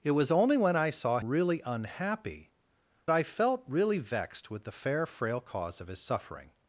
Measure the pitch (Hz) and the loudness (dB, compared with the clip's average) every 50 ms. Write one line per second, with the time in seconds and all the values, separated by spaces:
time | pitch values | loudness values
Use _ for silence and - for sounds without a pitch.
0 | - 147 143 147 147 131 160 175 220 262 294 269 208 180 175 165 156 156 139 - | 2 2 4 4 4 4 6 6 6 6 4 4 4 4 4 4 2 0 -2 0
1 | - 120 120 120 110 113 135 165 180 175 170 160 - 127 120 113 110 101 - - | 0 2 2 2 0 0 0 2 2 2 0 -2 -2 -4 -4 -4 -4 -6 -6 -6
2 | 180 202 214 208 - 101 76 76 73 _ _ _ _ _ _ _ _ _ _ _ | -4 -4 -4 -4 -6 -10 -10 -10 -18 _ _ _ _ _ _ _ _ _ _ _
3 | _ - 160 165 156 - - - 220 247 262 254 254 - 127 165 202 214 208 180 | _ 2 2 2 2 0 0 0 2 2 2 0 -4 -2 0 2 2 2 0 -2
4 | 117 101 120 107 87 - - - - - 110 104 - - - - - 135 139 156 | -2 -2 -4 -4 -4 -4 -8 -14 -10 -10 -10 -10 -10 -12 -14 -6 -4 -2 0 0
5 | 165 - - - 123 113 117 123 - - - 98 87 85 85 - 90 87 92 - | -2 -4 -4 -4 -2 -2 -2 -4 -6 -6 -6 -4 -4 -4 -8 -10 -12 -10 -10 -8
6 | - - 127 - - - 80 82 71 73 _ _ _ | -4 -2 -4 -4 -4 -8 -14 -14 -14 -20 _ _ _